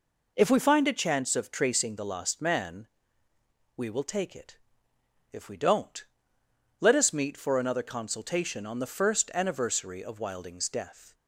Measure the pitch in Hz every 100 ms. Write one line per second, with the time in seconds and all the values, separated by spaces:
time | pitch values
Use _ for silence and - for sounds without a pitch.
0 | _ _ _ - 208 254 - 302 285 -
1 | 175 143 131 131 - - 135 117 117 104
2 | 104 92 85 - 160 156 90 90 113 _
3 | _ _ _ _ _ _ _ - 117 113
4 | 143 208 - - - - _ _ _ _
5 | _ _ _ 110 - 98 160 208 92 -
6 | - _ _ _ _ _ _ _ 196 285
7 | 254 151 139 - - 131 127 127 117 120
8 | 110 113 - 175 170 113 104 120 127 -
9 | 196 208 - 175 190 139 117 - - 92
10 | 110 107 107 92 90 87 - 123 95 -
11 | - _